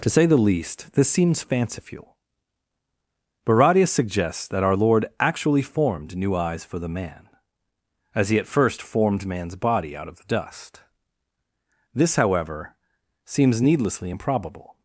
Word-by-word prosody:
To -, -, 0 dB
say 160 Hz, +1 st, +5 dB
the 160 Hz, -3 st, +5 dB
least, 95 Hz, -, -1 dB
this 140 Hz, -1 st, +4 dB
seems 175 Hz, -1 st, +2 dB
fancifuL 120 Hz, -4 st, -5 dB, 1.4 s
Barradius 170 Hz, +11 st, +6 dB
suggests 105 Hz, -, -2 dB
that 95 Hz, 0 st, -4 dB
our 95 Hz, 0 st, +3 dB
Lord 110 Hz, +2 st, +3 dB
actually 150 Hz, -4 st, +1 dB
formed 130 Hz, -, -3 dB
new 95 Hz, 0 st, -2 dB
eyes 85 Hz, -1 st, -4 dB
for 90 Hz, -, -10 dB
the 85 Hz, -1 st, -8 dB
man, 85 Hz, -3 st, -10 dB, 0.8 s
as 100 Hz, 0 st, 0 dB
He 110 Hz, -, +3 dB
at -, -, -1 dB
first 140 Hz, -5 st, +1 dB
formed 105 Hz, -3 st, -1 dB
man's 90 Hz, -1 st, -7 dB
body 95 Hz, -8 st, -2 dB
out 75 Hz, -, -11 dB
of -, -, -16 dB
the -, -, -28 dB
dust. -, -, -7 dB, 1.1 s
This, 165 Hz, +2 st, +2 dB
however, 80 Hz, -5 st, -1 dB, 0.5 s
seems 130 Hz, -5 st, +2 dB
needlessly 115 Hz, -, +1 dB
improbable. 90 Hz, +2 st, -6 dB
105 Hz, 140 wpm, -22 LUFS, 90-140 Hz, 1.4 s, Barradius